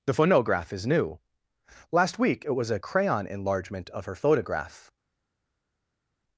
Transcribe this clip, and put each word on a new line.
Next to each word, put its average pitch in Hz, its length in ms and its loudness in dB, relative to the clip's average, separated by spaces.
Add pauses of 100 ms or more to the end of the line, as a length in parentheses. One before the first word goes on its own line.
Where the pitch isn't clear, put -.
The 135 80 0
phonograph 120 580 4
is 101 160 -6
new. 107 320 0 (720)
Last 175 260 2
week 214 280 0
it 147 80 -4
was 120 180 -2
a 107 80 0
crayon 143 500 -2
enlargement 95 640 -4
of 101 140 -10
her 98 100 -8
photograph. 95 760 -2 (1500)